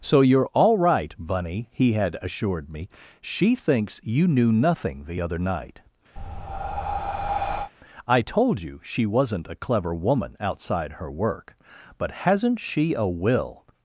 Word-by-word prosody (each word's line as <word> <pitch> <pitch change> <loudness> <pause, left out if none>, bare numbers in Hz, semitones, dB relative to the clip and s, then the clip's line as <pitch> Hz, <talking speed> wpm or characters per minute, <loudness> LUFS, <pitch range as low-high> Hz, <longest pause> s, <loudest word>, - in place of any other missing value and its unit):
"So 145 -3 +6
you're 130 0 +6
all 215 +2 +5
right, 170 - +3
Bunny," 90 +6 -5
he 125 -3 +3
had 100 -6 -1
assured 90 -4 -4
me; 80 +4 -10 0.3
"she 205 +8 +2
thinks 125 - 0
you 145 +12 +2
knew 120 -6 +4
nothing 110 - +1
the 85 +1 -6
other 85 -1 -4
night. 95 +1 -5 2.3
I - - +5
told 225 - +1
you 70 -4 -12
she 120 -3 -1
wasn't 105 - 0
a - - -12
clever 85 -1 -1
woman 120 +10 0
outside - - -4
her - - -9
work. - - -4 0.4
But - - -6
hasn't 225 +5 +3
she 160 -6 0
a 110 - 0
will!" 95 +8 -1
110 Hz, 145 wpm, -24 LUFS, -, 2.3 s, So